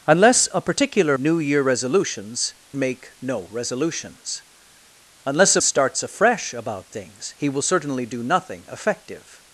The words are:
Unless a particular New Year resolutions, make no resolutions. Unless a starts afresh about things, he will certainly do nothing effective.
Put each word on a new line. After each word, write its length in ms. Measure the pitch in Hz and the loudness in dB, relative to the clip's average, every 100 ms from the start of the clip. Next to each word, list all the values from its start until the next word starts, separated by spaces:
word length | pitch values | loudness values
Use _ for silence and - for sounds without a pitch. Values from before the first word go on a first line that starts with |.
| - | 4
Unless 420 | 165 220 247 - | 8 8 6 2
a 80 | 185 | -2
particular 560 | - 185 277 220 156 135 | -2 -2 0 2 2 2
New 200 | 143 165 | 2 0
Year 240 | 143 143 | 2 2
resolutions, 920 | 131 120 127 185 170 - 101 120 - - - | 2 0 2 0 0 -6 -10 -6 -6 -8 -12
make 380 | 139 131 127 - - | -4 -4 -4 -14 -10
no 260 | 131 120 87 | -6 -6 -6
resolutions. 920 | 110 117 127 165 - 98 - - - - - - - - - - - | -8 -6 -2 -2 -4 -12 -14 -12 -12 -14 -20 -20 -20 -20 -20 -20 -10
Unless 300 | 135 143 190 | -4 4 4
a 60 | 180 | 4
starts 420 | - - 131 - | 2 2 0 0
afresh 520 | 123 - 220 220 - | -10 2 2 2 -6
about 360 | 120 110 101 - | -8 -8 -8 -10
things, 420 | 110 87 - - - | -14 -14 -16 -16 -4
he 120 | 147 | -4
will 140 | 139 | -2
certainly 440 | - 185 147 131 120 | 0 0 -2 -6 -6
do 160 | 123 | -8
nothing 420 | 120 175 - 90 - | -2 -2 -2 -16 -14
effective. 720 | 123 - 190 - 82 - - - | -6 -4 -4 -10 -16 -16 -20 -20